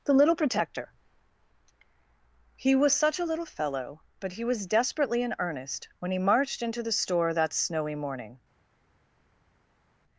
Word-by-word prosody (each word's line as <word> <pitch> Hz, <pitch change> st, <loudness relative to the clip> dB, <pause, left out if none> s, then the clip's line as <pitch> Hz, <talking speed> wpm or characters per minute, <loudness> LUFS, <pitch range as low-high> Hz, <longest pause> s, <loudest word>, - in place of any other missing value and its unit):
THE 280 Hz, -, +4 dB
LITTLE 295 Hz, +5 st, +7 dB
PROTECTOR 305 Hz, -6 st, -1 dB, 1.7 s
He 265 Hz, 0 st, +3 dB
was 280 Hz, +2 st, +5 dB
such 305 Hz, +3 st, +3 dB
a 350 Hz, -, 0 dB
little 330 Hz, 0 st, -3 dB
fellow, 145 Hz, -, -5 dB, 0.2 s
but 190 Hz, -2 st, -5 dB
he 225 Hz, +6 st, -7 dB
was 235 Hz, -4 st, -1 dB
desperately 240 Hz, -, +1 dB
in 245 Hz, 0 st, -2 dB
earnest 135 Hz, -7 st, -5 dB
when 180 Hz, -, -5 dB
he 185 Hz, -, -1 dB
marched 225 Hz, +8 st, +2 dB
into 235 Hz, 0 st, -3 dB
the 230 Hz, -1 st, -5 dB
store 170 Hz, -5 st, +1 dB
that 160 Hz, -2 st, +1 dB
snowy 155 Hz, -2 st, 0 dB
morning. 130 Hz, -5 st, -7 dB
215 Hz, 140 wpm, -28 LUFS, -, 1.7 s, LITTLE